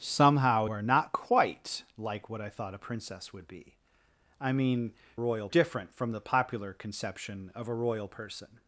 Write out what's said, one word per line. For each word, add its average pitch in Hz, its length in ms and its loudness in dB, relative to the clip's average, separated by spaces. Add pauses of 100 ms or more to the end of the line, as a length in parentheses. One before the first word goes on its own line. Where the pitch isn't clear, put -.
Somehow 131 680 6
are 104 120 -6
not 131 300 4
quite - 680 0 (160)
like 107 320 -6
what 110 100 -6
I 104 100 -8
thought 98 260 -8
a - 20 -14
princess 101 560 -10
would 90 140 -16
be.... 90 260 -18 (680)
I 135 140 0
mean, 127 400 0 (240)
royal 113 320 -2
different 110 480 2
from 117 180 -4
the 107 80 -4
popular 110 540 0
conception 98 800 -8
of 117 140 -8
a 117 60 -2
royal 113 320 -2
person. - 420 -14 (180)